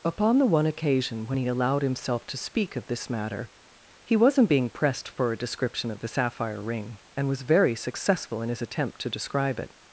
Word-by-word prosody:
Upon 210 +9 +3
the 275 - +6
one 155 -6 +4
occasion 130 -7 0
when 135 - -2
he 130 -2 -1
allowed 125 +3 +1
himself 125 -2 -1
to - - -6
speak 190 - -3
of 125 - -6
this 120 -1 -5
matter, 110 -3 -5 0.5
he 230 - +2
wasn't 245 0 +7
being 130 -6 +3
pressed 145 -4 -1
for 120 -3 -1
a - - -4
description 120 -1 -3
of 105 - -8
the 115 - -6
sapphire 115 -4 -2
ring, 110 -2 -6 0.2
and 140 0 0
was 135 -1 -2
very 155 -2 +5
successful 120 - -1
in 115 - -3
his 120 0 -4
attempt 120 - -4
to - - -3
describe 135 -4 -1
it. - - -7
125 Hz, 205 wpm, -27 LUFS, 115-150 Hz, 0.5 s, wasn't